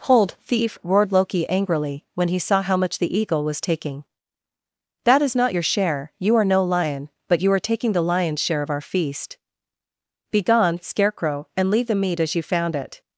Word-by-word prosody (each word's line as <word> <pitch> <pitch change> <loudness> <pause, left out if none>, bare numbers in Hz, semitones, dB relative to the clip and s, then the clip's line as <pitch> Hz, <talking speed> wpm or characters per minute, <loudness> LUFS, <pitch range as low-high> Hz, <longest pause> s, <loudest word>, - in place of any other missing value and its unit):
"Hold, 230 -8 +4
thief!" 230 -2 -1
roared 200 +3 +3
Loki 185 -2 +1
angrily, 160 -6 -2
when 180 0 +1
he 180 +1 -1
saw 195 +2 +2
how 190 0 0
much 185 -1 -1
the 175 0 -2
eagle 170 -8 0
was 150 0 -3
taking. 150 -4 -4 1.0
"That 255 +4 +6
is 275 -3 0
not 250 -3 +2
your 175 -2 -2
share; 155 -6 -1
you 210 +5 +3
are 220 -2 +4
no 190 0 +3
lion, 155 -6 -2 0.2
but 175 -2 +2
you 195 +1 +3
are 195 - +3
taking 230 +2 -1
the 180 -4 +1
lion's 170 -3 0
share 155 -4 0
of 145 - -5
our 145 -1 -2
feast. 175 - -4 0.9
Begone, 205 -4 +3
Scarecrow, 175 -7 -1
and 190 0 +2
leave 230 +4 +1
the 220 - 0
meat 190 -3 -1
as 160 0 0
you 170 - 0
found 170 -1 -2
it!" 140 -2 -7
180 Hz, 195 wpm, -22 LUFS, 160-205 Hz, 1.0 s, That